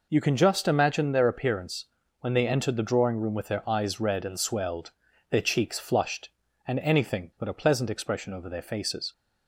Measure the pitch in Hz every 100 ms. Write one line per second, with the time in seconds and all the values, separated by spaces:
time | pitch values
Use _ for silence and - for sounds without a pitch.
0 | _ 151 147 131 185 185 - 147 147 147
1 | 147 135 120 - 131 101 92 - - _
2 | _ _ 123 123 120 135 143 120 110 123
3 | 123 113 110 107 - 101 - 107 104 92
4 | 110 98 95 92 - 110 92 85 - _
5 | _ _ _ 110 - - 104 - - 117
6 | 92 - - _ _ _ - 127 151 156
7 | 117 101 87 _ 104 90 151 131 117 107
8 | - 101 - 95 87 87 - 107 95 -
9 | - _ _ _